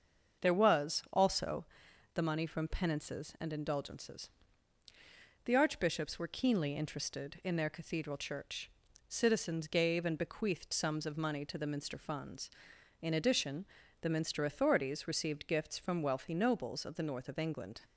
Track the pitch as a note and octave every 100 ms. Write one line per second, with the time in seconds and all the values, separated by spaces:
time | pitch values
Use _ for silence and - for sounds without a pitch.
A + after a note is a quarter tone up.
0 | _ _ _ _ F#3 F3+ A3 D#3 D3 -
1 | - - F#3+ - - D3+ - - - -
2 | _ - E3 D#3 D#3+ - D#3+ - F3 D#3
3 | - B2 D3+ - D#3+ D3+ D3+ C#3+ - -
4 | - - - _ - _ _ _ - -
5 | - - - _ - B3+ D4+ - E3+ -
6 | D#3 - E3+ - B3+ G#3+ C#3+ D3 D#3 D3
7 | - C#3 C#3+ - F#3 E3+ D#3 - - D#3+
8 | D3+ C#3+ - C#3+ - - - _ _ -
9 | _ - A3+ A3 - E3 D#3 F3 E3 E3+
10 | E3+ D#3 E3 - A3 E3 - - D#3+ D#3
11 | D3+ D3+ D#3 D3 D3 D#3 D3 C#3+ - C#3
12 | - C#3+ C3 - - - - - - _
13 | E3 D#3+ A#3+ B3+ C#3+ C#3+ G3 - - _
14 | E3 D#3+ D#3+ - D3 - C#4+ A#3 C3+ D3+
15 | - D#3 D#3+ D3 - D#3 - - - F3
16 | C#3+ C3 - E3 A#3 A3+ A#2+ E3+ - D#3
17 | D#3+ B2+ - C#3 D#3+ C#3 F#2+ A2+ -